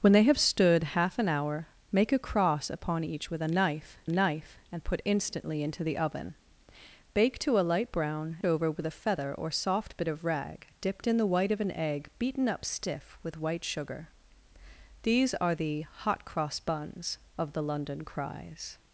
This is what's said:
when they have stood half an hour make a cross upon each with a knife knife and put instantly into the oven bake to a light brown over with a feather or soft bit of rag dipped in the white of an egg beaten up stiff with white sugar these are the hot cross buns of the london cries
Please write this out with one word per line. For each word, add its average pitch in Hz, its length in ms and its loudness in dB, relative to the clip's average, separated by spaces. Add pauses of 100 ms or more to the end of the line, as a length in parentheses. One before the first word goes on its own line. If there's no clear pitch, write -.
when 202 120 10
they 208 100 10
have 277 160 6
stood 170 560 4
half 180 240 2
an 208 100 2
hour 147 380 -2 (240)
make 202 200 4
a 269 60 4
cross 175 540 0
upon 165 320 -4
each 160 260 -8
with 160 120 -4
a 156 60 -2
knife 160 500 0 (100)
knife 165 500 0 (140)
and 170 120 -8
put - 240 -2
instantly 160 560 -2
into 151 200 -4
the 156 140 0
oven - 380 -4 (800)
bake 233 240 2
to 240 200 2
a 180 60 4
light 175 260 0
brown 156 540 -2
over 160 260 2
with 156 140 -6
a 160 60 -2
feather 147 460 -2
or 160 140 -4
soft - 460 -2
bit 165 100 -2
of 156 160 -4
rag 156 440 -4 (120)
dipped - 260 -4
in 233 120 4
the 220 100 4
white 185 240 2
of 208 80 0
an 202 160 -2
egg 151 320 -2 (100)
beaten 262 300 0
up 208 160 -4
stiff - 600 -8
with 160 180 -8
white 160 240 -2
sugar 147 420 -8 (960)
these 247 320 4
are 175 180 2
the 156 320 -2
hot - 380 -4
cross - 380 -4
buns 160 580 -6 (180)
of 151 140 -4
the 156 120 -4
london 147 420 -4
cries - 720 -10 (160)